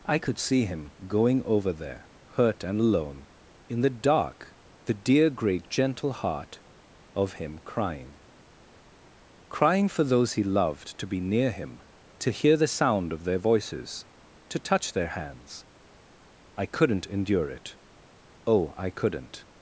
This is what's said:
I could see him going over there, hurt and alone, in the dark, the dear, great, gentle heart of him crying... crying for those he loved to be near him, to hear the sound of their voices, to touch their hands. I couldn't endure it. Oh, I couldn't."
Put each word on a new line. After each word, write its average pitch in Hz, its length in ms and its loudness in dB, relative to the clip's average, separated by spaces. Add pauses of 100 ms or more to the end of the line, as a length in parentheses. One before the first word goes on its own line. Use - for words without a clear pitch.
I 156 140 0
could 139 220 -2
see 131 260 2
him 80 280 -8 (120)
going 113 380 2
over 101 280 2
there, 78 380 -10 (240)
hurt 117 300 2
and 98 160 -2
alone, 76 500 0 (400)
in 120 120 -2
the 135 80 4
dark, 123 640 -2 (300)
the 113 100 0
dear, 139 340 4
great, 104 400 -2
gentle 135 440 -2
heart - 480 -6 (540)
of 98 180 0
him 78 300 -10
crying... 73 540 -6 (1300)
crying 190 380 2
for 165 160 0
those 123 300 2
he 107 100 0
loved 95 540 -2
to - 80 -8
be 95 160 -4
near 110 300 0
him, 65 320 -12 (340)
to - 140 -2
hear 151 260 4
the 156 100 4
sound 101 460 0
of 82 120 -10
their 90 140 0
voices, 104 680 0 (440)
to - 80 -6
touch - 360 -2
their 87 160 0
hands. - 560 -12 (920)
I 101 80 -2
couldn't 110 420 2
endure 98 420 0
it. - 260 -12 (720)
Oh, 95 300 4
I 95 140 -4
couldn't." - 560 -6 (160)